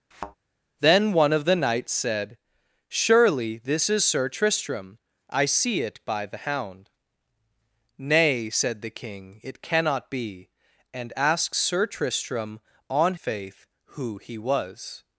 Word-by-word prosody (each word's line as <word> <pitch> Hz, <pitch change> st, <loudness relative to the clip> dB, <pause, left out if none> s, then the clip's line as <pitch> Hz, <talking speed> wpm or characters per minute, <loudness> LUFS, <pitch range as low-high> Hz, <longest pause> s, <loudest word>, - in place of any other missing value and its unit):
Then 190 Hz, +8 st, +6 dB
one 155 Hz, -4 st, +4 dB
of 155 Hz, 0 st, +1 dB
the 185 Hz, +1 st, +5 dB
knights 120 Hz, -8 st, -1 dB
said, 105 Hz, +1 st, -2 dB, 0.5 s
"Surely 140 Hz, -, +4 dB
this 145 Hz, -, 0 dB
is 210 Hz, -1 st, +3 dB
Sir 130 Hz, 0 st, +2 dB
Tristram; 130 Hz, -, -2 dB, 0.3 s
I 140 Hz, -, +1 dB
see 205 Hz, -, +2 dB
it -, -, -7 dB
by 105 Hz, -1 st, -4 dB
the -, -, -12 dB
hound." 105 Hz, -10 st, -6 dB, 1.1 s
"Nay," 140 Hz, -5 st, +3 dB
said 110 Hz, 0 st, 0 dB
the 115 Hz, -1 st, -8 dB
king, 100 Hz, -3 st, -13 dB
"it 130 Hz, -, -13 dB
cannot 160 Hz, -6 st, -1 dB
be," 105 Hz, -8 st, -8 dB, 0.4 s
and 120 Hz, -2 st, -9 dB
asked 155 Hz, +5 st, +1 dB
Sir 190 Hz, +4 st, +2 dB
Tristram 110 Hz, -, -4 dB, 0.3 s
on 165 Hz, +7 st, +2 dB
faith 100 Hz, -, -8 dB, 0.3 s
who 120 Hz, -8 st, -7 dB
he 115 Hz, +2 st, -12 dB
was. 115 Hz, -6 st, -5 dB
130 Hz, 130 wpm, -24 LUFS, 110-160 Hz, 1.1 s, Then